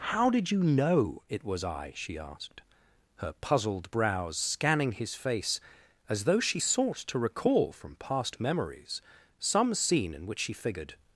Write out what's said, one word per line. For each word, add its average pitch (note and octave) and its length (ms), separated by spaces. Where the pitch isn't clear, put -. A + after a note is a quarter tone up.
"How A#3 240
did A#3 220
you G3 120
know D3 640
it - 140
was F#2 200
I?" D2 320
she - 220
asked, D2+ 440
her D#2+ 220
puzzled G#2 540
brows F#2+ 460
scanning D3 560
his A2 220
face - 460
as G#2 160
though F3+ 160
she - 180
sought - 400
to - 220
recall - 540
from C#2+ 220
past - 440
memories A2 640
some A3+ 360
scene G2+ 380
in D2 140
which G#2 120
she - 140
figured. F2+ 420